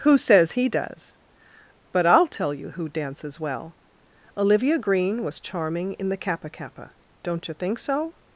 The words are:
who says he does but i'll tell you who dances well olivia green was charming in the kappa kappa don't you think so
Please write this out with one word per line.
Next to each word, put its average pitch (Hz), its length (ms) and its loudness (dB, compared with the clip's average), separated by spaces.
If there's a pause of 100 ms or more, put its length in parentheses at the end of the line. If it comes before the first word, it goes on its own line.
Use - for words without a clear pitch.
who 294 160 6
says 185 360 6
he 247 140 0
does - 500 -6 (720)
but 180 140 0
i'll 247 220 6
tell 151 260 -4
you 156 180 -10
who 165 180 -6
dances 147 500 -8
well 151 380 -6 (580)
olivia 208 440 2
green 196 440 0
was 147 160 -6
charming 170 540 -4
in 190 160 -4
the 190 80 -2
kappa 170 320 -6
kappa - 440 -14 (300)
don't 170 240 -6
you 160 60 -8
think 190 240 -4
so 302 380 -4 (200)